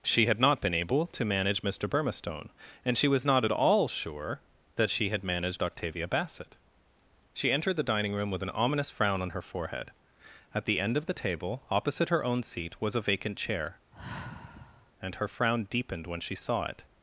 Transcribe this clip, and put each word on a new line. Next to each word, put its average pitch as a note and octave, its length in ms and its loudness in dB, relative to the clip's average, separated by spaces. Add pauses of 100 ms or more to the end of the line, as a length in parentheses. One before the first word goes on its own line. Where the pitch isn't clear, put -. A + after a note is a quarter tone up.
She - 220 4
had A2 140 2
not C#3 220 4
been F2+ 120 2
able F2 340 2
to - 180 -2
manage G2+ 380 2
Mister G2+ 240 0
Burmistone, G#2+ 640 -2 (340)
and B2 140 2
she D3 100 4
was C3+ 160 4
not C3 220 6
at A2 80 2
all E3 340 4
sure D#2 540 -6 (360)
that A2 140 4
she G2+ 200 0
had G#2 120 0
managed F2+ 400 0
Octavia E2+ 460 -2
Bassett. - 480 -4 (760)
She B2 180 0
entered E3 240 0
the D#3 80 0
dining G#2 300 0
room G2+ 160 0
with F2+ 120 0
an F#2 80 -2
ominous C3+ 400 0
frown G2+ 300 2
on F2+ 100 -2
her E2+ 120 -4
forehead. D#2 500 -6 (640)
At G#2+ 100 -2
the G2 160 2
end G#2+ 160 0
of D3+ 100 -2
the - 80 -4
table, F2+ 560 -4
opposite D3+ 380 2
her E3+ 160 2
own B2 180 0
seat, - 380 -8
was G#2+ 160 0
a A2+ 60 2
vacant G2+ 360 0
chair, E2+ 400 -4 (1200)
and F#2 140 -6
her G#2 120 -2
frown A#2 380 0
deepened F2+ 420 -4
when E2+ 140 -6
she - 140 -6
saw G#2+ 300 -2
it. - 200 -8 (180)